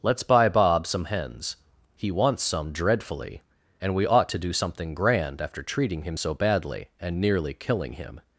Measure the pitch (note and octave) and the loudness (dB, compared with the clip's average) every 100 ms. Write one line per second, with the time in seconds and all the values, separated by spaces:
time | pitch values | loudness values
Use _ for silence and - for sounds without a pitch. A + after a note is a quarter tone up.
0 | A2 B2 - B2 A2+ G#2+ F#2+ E2 D#2+ F#2+ | 0 0 4 6 8 6 6 4 0 -4
1 | E2+ G2+ C#2 A#1 - - _ _ _ _ | -2 -4 -6 -8 -12 -12 _ _ _ _
2 | G#2 F2+ C3 A#2+ - E2 D#2 D#2 F2+ A2+ | -4 2 2 2 -2 -4 -4 0 2 2
3 | - D2 - - _ _ _ _ F#2+ F#2+ | 0 -10 -10 -14 _ _ _ _ -2 0
4 | G2+ A#2+ F2+ E2+ F2 E2 F2+ - E2 D#2 | 4 4 2 -2 -2 -2 -4 -6 -8 0
5 | G#2 A#2+ D2 C#2+ D#2 D#2+ D2 - A#2 E2 | 2 2 0 -6 -8 -8 -6 -2 -2 -2
6 | D2 D#2+ D#2+ D#2 G#2 G2 D2 G#1+ - _ | -4 -4 -4 0 2 2 -2 -10 -12 _
7 | F2 F2 G#2 F#2+ D2+ C2+ - A2 C2 C2+ | -6 0 2 2 0 -6 -2 -2 -2 -8
8 | C2+ - _ | -12 -14 _